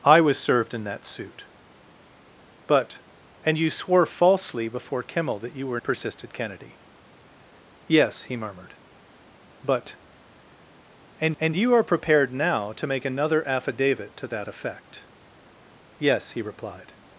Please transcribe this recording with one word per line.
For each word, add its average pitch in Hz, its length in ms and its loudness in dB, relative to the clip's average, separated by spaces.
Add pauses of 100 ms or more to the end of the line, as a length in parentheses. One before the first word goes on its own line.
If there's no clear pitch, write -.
I 151 180 8
was 147 200 2
served 120 320 0
in 113 120 -8
that 104 200 -8
suit. - 400 -14 (1200)
But" 135 360 0 (420)
"And 160 160 0
you 160 100 0
swore 180 360 2
falsely 175 640 2
before 120 360 -6
Kimmel 143 360 -4
that 113 140 -10
you 135 140 -8
were?" 120 140 -4
persisted - 520 -6
Kennedy. 113 460 -10 (1080)
"Yes," 143 360 4
he 127 120 -6
murmured. 98 400 -12 (880)
"But" 127 340 -2 (1200)
"And 160 200 0
and 160 180 0
you 240 180 2
are 226 100 4
prepared 151 480 2
now 127 420 -2
to - 120 -6
make 135 200 -4
another 151 420 0
affidavit 131 680 -2
to 120 100 -10
that 107 200 -6
effect?" - 600 -12 (920)
"Yes," 135 340 2
he 117 100 -6
replied. 101 520 -12 (240)